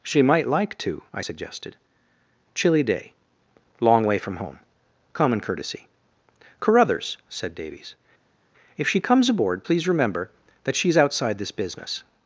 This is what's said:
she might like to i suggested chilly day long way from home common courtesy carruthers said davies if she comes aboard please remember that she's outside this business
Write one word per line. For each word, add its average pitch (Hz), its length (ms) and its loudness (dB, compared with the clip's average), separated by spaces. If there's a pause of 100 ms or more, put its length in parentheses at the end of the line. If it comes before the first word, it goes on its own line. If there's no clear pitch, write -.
she - 200 2
might 139 240 4
like 170 320 -2
to - 240 -6 (100)
i 98 80 -8
suggested - 580 -12 (800)
chilly 165 280 2
day 107 320 -4 (640)
long 113 240 6
way 104 140 2
from 95 180 -6
home 82 220 -12 (560)
common 123 260 2
courtesy - 480 -8 (720)
carruthers 214 560 2 (140)
said - 240 -10
davies 78 400 -14 (840)
if 156 120 -4
she 196 100 0
comes 247 300 4
aboard 101 360 0
please 170 240 -2
remember 113 440 0 (340)
that 135 120 -4
she's 165 200 0
outside 135 420 2
this 101 140 -8
business - 520 -8 (220)